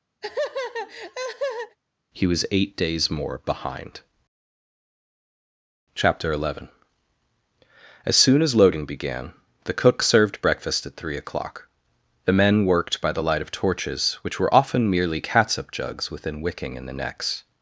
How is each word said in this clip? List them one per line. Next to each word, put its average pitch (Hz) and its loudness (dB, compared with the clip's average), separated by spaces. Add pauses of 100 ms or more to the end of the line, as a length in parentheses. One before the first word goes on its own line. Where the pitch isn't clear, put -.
(2000)
He - -2
was 87 -2
eight 95 -2
days 82 -2
more 69 -6
behind. - -8 (1900)
Chapter 85 0
eleven 73 -4 (1400)
As - 2
soon 139 6
as 143 0
loading 87 8
began, 65 -6 (320)
the - -4
cook - 4
served 107 2
breakfast - -2
at 71 -14
three 76 -6
o'clock. - -10 (580)
The 95 4
men 101 4
worked 87 2
by 78 0
the 80 -2
light 78 0
of 76 -10
torches, - -4
which - -6
were - 2
often 123 4
merely 87 2
catsup - 0
jugs - -8
within 76 -6
wicking 71 -6
in 64 -10
the 65 -10
necks. - -8 (180)